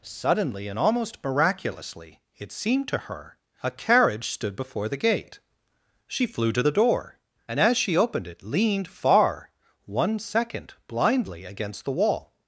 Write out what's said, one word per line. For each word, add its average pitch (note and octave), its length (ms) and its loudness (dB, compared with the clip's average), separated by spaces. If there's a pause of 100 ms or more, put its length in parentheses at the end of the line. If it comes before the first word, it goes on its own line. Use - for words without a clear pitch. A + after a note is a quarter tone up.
Suddenly C3 640 -2
and G2+ 120 -4
almost A3+ 440 0
miraculously, C3 960 -2 (140)
it G2 160 -10
seemed C4+ 360 0
to - 100 -2
her, - 400 -10 (240)
a B2+ 80 -2
carriage D#3+ 600 2
stood G2+ 260 -4
before G#2+ 340 -4
the C#3 140 -4
gate. G#3+ 360 0 (680)
She - 180 -2
flew A2+ 280 0
to B2 100 2
the C#3+ 100 4
door, F#3+ 480 0 (300)
and A#2+ 100 -4
as A3 180 4
she E3 200 0
opened D#3 300 0
it E2+ 160 -14
leaned G3 440 0
far C3 640 2 (340)
one D#3+ 340 0
second A3 560 -4 (120)
blindly A#2+ 580 0
against G#2 380 -6
the C#3 80 -2
wall. D3 420 0 (160)